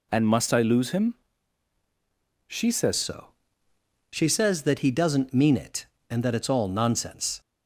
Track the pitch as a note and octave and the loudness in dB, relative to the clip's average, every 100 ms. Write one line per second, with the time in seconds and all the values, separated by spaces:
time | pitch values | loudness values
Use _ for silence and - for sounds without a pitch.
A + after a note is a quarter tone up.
0 | _ A#2 A2 A#2 - B2 A2+ A#2+ B2 F#3 | _ 0 2 2 2 2 4 2 2 -2
1 | A3+ - _ _ _ _ _ _ _ _ | -2 -4 _ _ _ _ _ _ _ _
2 | _ _ _ _ _ - A#3 A#3 G#2+ - | _ _ _ _ _ -4 -2 0 -2 -2
3 | - - - _ _ _ _ _ _ _ | -6 -10 -18 _ _ _ _ _ _ _
4 | _ - D#3+ - G#3+ F3 D3 C#3 C#3 B2 | _ -2 -2 2 0 0 -2 0 0 0
5 | E3+ C#3+ C3 B2+ D3+ B2 - - - _ | 0 0 0 2 4 2 -2 -14 -14 _
6 | _ A#2 B2 A2+ - C3 G2 G2 A#2 A#2 | _ -4 -2 -2 -2 -2 0 0 0 0
7 | - - - - _ _ | -6 -8 -10 -10 _ _